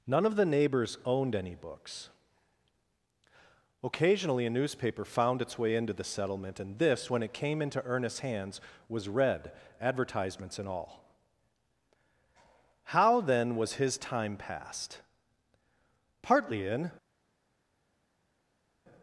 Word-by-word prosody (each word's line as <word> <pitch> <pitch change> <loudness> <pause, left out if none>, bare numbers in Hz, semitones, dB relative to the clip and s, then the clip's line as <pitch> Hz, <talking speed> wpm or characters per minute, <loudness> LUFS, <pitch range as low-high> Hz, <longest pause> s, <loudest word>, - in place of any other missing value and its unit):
None - - +4
of 220 -1 +3
the 205 -1 +6
neighbors 140 - +3
owned 130 -1 +1
any 90 -3 -5
books. - - -12 1.7
Occasionally 160 - +3
a - - +1
newspaper 125 -4 -2
found 120 +4 +2
its 120 +1 -5
way 115 -2 +1
into 115 -2 -1
the - - -8
settlement, 95 -1 -5
and 100 +1 -10
this, 165 - +3
when 120 -2 +1
it 110 - -6
came 150 0 -1
into 140 -2 -3
Ernest's 125 -2 -2
hands, 100 -8 -5 0.3
was 115 -3 -5
read, 130 +5 +1 0.3
advertisements 110 -7 -2
and 100 - -7
all. 90 -3 -9 1.7
How, 235 +2 +7
then, 120 - +2
was 110 -2 -1
his 135 -1 +1
time 110 -6 -4
passed? 100 - -9 1.2
Partly 100 -4 +3
in 165 - -2
120 Hz, 115 wpm, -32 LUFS, 105-135 Hz, 1.7 s, How